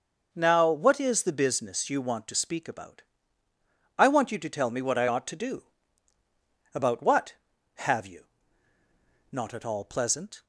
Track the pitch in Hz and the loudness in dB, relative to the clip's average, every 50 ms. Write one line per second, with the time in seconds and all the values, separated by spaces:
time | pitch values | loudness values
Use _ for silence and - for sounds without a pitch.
0 | _ _ _ _ _ _ _ 170 165 165 170 170 165 160 160 143 165 254 277 - | _ _ _ _ _ _ _ 0 2 4 6 6 6 4 2 4 4 4 4 4
1 | 277 262 233 - - 185 151 131 139 131 120 - 117 98 92 - - - 139 139 | 0 0 0 0 -2 -2 0 2 0 2 2 -2 -6 -6 -8 -8 -6 -4 -6 -4
2 | 127 123 117 113 107 - 113 - - _ 165 165 _ - - - 82 - _ - | -4 -4 -6 -6 -8 -6 -6 -6 -4 _ -6 -8 _ -12 -14 -14 -16 -18 _ -20
3 | _ _ _ _ _ _ _ _ _ _ _ _ _ _ _ _ _ _ _ - | _ _ _ _ _ _ _ _ _ _ _ _ _ _ _ _ _ _ _ 4
4 | 208 269 285 294 254 - 220 170 156 151 - 147 135 117 117 127 127 131 127 123 | 6 6 6 4 2 2 -4 -8 -8 -8 -2 -2 -2 -2 -2 -2 -2 0 2 2
5 | 120 123 117 131 - - 170 160 226 269 220 - _ _ _ _ _ _ _ _ | 2 2 0 -2 -4 -8 -10 -8 -8 -8 -8 -10 _ _ _ _ _ _ _ _
6 | _ _ _ _ _ _ _ _ _ _ _ _ _ _ _ 147 123 123 120 - | _ _ _ _ _ _ _ _ _ _ _ _ _ _ _ 0 0 0 0 2
7 | 139 196 - 185 - - - _ _ _ _ _ _ _ _ - - - 131 113 | 2 2 2 2 0 -4 -20 _ _ _ _ _ _ _ _ -6 -2 0 0 0
8 | 98 95 87 76 _ _ _ _ _ _ _ _ _ _ _ _ _ _ _ _ | -2 -10 -18 -20 _ _ _ _ _ _ _ _ _ _ _ _ _ _ _ _
9 | _ _ _ _ _ _ - 131 113 107 - 113 - 117 107 101 101 _ - 139 | _ _ _ _ _ _ -8 -8 -6 -6 -10 -10 -6 -6 -6 -6 -6 _ -4 -2
10 | 120 117 - 143 185 208 - - _ | -2 -2 -2 -4 -6 -14 -16 -20 _